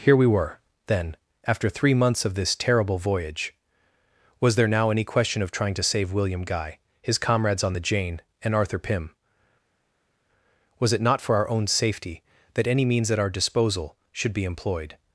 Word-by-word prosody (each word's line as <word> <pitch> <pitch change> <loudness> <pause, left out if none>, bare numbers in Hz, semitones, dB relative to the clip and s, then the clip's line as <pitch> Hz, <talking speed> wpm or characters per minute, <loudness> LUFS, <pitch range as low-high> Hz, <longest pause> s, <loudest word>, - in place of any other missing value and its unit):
Here 140 - +8
we 130 -1 +6
were, 110 -4 +2 0.3
then, 80 -2 -1 0.3
after - - +1
three 145 -1 +3
months 125 -2 +3
of 105 - -1
this 95 -1 +1
terrible 110 -6 +2
voyage! 85 -5 -3 0.9
Was 120 -3 +4
there 115 -1 +5
now 110 +1 +3
any 110 0 +1
question 110 -1 0
of 90 - -6
trying 100 -2 -2
to 100 - -4
save 95 -1 +2
William 95 -2 -2
Guy, 80 -4 -6 0.2
his 115 -1 +1
comrades 110 -5 +1
on 95 -1 -1
the 90 - -5
Jane, 90 -3 -2 0.2
and 110 -1 -1
Arthur 100 -2 0
Pym? 90 -4 -4 1.7
Was 120 -1 +2
it 115 - +1
not 120 +1 +3
for 115 - +1
our 105 +2 +1
own 110 -3 -1
safety 95 -7 0 0.3
that - - 0
any 130 +2 +3
means 120 -2 +1
at 110 - +1
our 100 -1 +1
disposal 95 -3 0 0.2
should 120 - -2
be 100 -2 -2
employed? 80 -2 -6
105 Hz, 180 wpm, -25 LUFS, 90-115 Hz, 1.7 s, Here